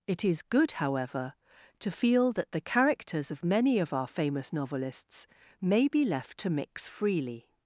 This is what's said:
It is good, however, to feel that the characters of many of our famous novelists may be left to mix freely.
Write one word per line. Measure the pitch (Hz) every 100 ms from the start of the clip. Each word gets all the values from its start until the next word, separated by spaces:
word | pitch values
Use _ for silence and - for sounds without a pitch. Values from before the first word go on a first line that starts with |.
| -
It | 175
is | 202 165
good, | - 247 311
however, | - 143 135 127 135 127 - _ - - _
to | 202
feel | - 240 247 254
that | 214 -
the | 160
characters | - 240 277 - - 156 143
of | 147
many | 170 202 262 233
of | 160
our | 135 131
famous | - 147 139 131
novelists | 156 131 139 131 - - - - _ - _
may | 185 208 277
be | 302
left | 269 139 - -
to | 190
mix | 147 - - -
freely. | - 208 180 127 117 _ _